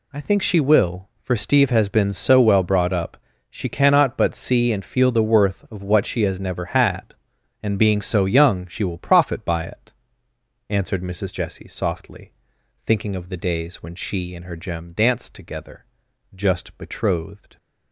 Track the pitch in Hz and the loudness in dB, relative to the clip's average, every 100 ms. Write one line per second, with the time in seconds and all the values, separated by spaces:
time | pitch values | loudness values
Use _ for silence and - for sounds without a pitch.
0 | _ 143 - 202 - 170 135 151 87 90 | _ -12 -2 -2 2 0 4 4 4 -4
1 | - _ - 120 - 143 135 117 101 107 | -12 _ -2 -2 2 2 4 2 2 2
2 | 101 98 - 131 113 98 90 92 87 90 | 2 -2 4 6 6 4 4 2 2 -2
3 | 90 - _ _ _ - 127 - 139 143 | -4 -10 _ _ _ -8 -8 0 2 4
4 | 135 - 101 - - 123 120 101 - 127 | 2 2 0 0 0 2 2 -2 -2 0
5 | 127 117 110 110 98 - - 104 98 104 | 2 2 4 4 4 0 -14 -12 2 2
6 | - 120 101 92 95 92 87 131 110 90 | 2 0 0 0 -4 -4 -2 0 0 -2
7 | _ _ _ _ _ _ 104 98 107 104 | _ _ _ _ _ _ -4 2 2 2
8 | - 107 98 117 143 92 90 - 95 85 | 0 0 2 4 2 0 -8 -6 -4 -4
9 | - 185 - 85 - 82 - - - _ | 2 2 2 -6 -2 -2 -4 -12 -20 _
10 | _ _ _ _ _ _ _ 101 95 95 | _ _ _ _ _ _ _ -2 0 -4
11 | 90 87 95 - 85 - - - 87 82 | -4 -6 -8 -4 -6 -6 -16 -4 -4 -4
12 | - 82 - _ _ _ _ _ - 110 | -12 -18 -18 _ _ _ _ _ -2 0
13 | 104 95 90 90 92 82 85 - 85 87 | 0 -6 -6 -6 -4 -4 -6 -10 -12 -10
14 | - 95 87 87 87 85 90 82 85 85 | -6 -6 -6 -10 -10 -10 -6 -8 -8 -2
15 | 117 120 - - 85 80 71 - _ _ | 0 0 -8 -18 -10 -10 -10 -18 _ _
16 | _ _ _ 92 98 92 - - 87 - | _ _ _ -2 0 0 -6 -14 -14 -4
17 | 107 85 87 101 _ _ _ _ _ | -2 -2 -4 -14 _ _ _ _ _